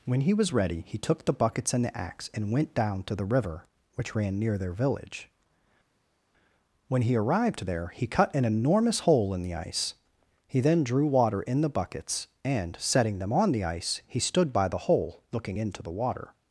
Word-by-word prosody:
When 125 +1 +1
he 190 +9 +3
was 210 -4 +2
ready 85 -4 0
he - - -7
took 160 +9 -1
the 165 - +3
buckets 125 0 0
and 120 -1 +2
the - - -6
axe, - - -8
and 105 -1 -4
went 150 +6 0
down 105 -6 -1
to 105 - -5
the 100 0 -4
river, 95 -8 -1 0.3
which - - -6
ran 100 -3 -1
near 110 -1 0
their 95 -2 -5
village. 130 +6 -3 1.6
When 130 -1 +2
he 120 +1 +2
arrived 190 - +1
there, 85 -1 -5
he 125 - -2
cut 185 - +2
an 135 - +3
enormous 170 - +3
hole 115 - +4
in 90 - -4
the 90 -1 -6
ice. 80 - -2 0.5
He 130 - 0
then 160 +3 +4
drew 135 +4 +2
water 115 -8 +3
in 130 +4 0
the 160 - +2
buckets, - - -4 0.2
and, 115 -11 -2
setting 110 -7 +2
them 95 +4 -5
on 210 +5 +4
the 105 -4 0
ice, 85 +1 -3
he 125 - -4
stood 175 +4 +2
by 95 -3 +2
the - - -6
hole, - - +1
looking 95 +1 -5
into 105 -3 -5
the - - -9
water. - - -4
115 Hz, 205 wpm, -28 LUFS, 100-140 Hz, 1.6 s, hole